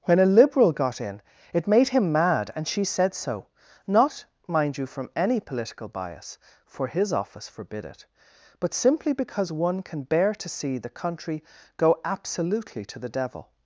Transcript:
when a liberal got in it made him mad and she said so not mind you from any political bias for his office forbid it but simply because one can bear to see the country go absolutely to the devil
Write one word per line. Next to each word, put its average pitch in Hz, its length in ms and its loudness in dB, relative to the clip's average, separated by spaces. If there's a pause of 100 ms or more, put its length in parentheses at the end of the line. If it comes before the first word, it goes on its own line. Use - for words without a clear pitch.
when 175 140 4
a 190 80 6
liberal 220 460 6
got 131 280 -2
in 104 220 -8 (320)
it 170 140 0
made 233 220 6
him 214 220 2
mad 151 440 2
and 156 120 -4
she - 160 -2
said 190 300 0
so 110 320 -6 (400)
not 208 400 2 (220)
mind 151 300 0
you 135 100 -4
from 127 280 -10
any 214 240 0
political 117 480 -8
bias 92 520 -10 (260)
for - 220 -6
his 190 260 -2
office 107 340 -6
forbid 107 380 -12
it - 220 -16 (520)
but 175 140 -4
simply 294 400 2
because 202 380 -4
one 175 320 -2
can 151 180 -8
bear 175 320 2
to 185 160 -10
see 135 300 -6
the 120 100 -8
country 165 540 -6 (340)
go 160 260 4
absolutely 180 840 -4
to - 120 -16
the 117 120 -8
devil 123 420 -6 (140)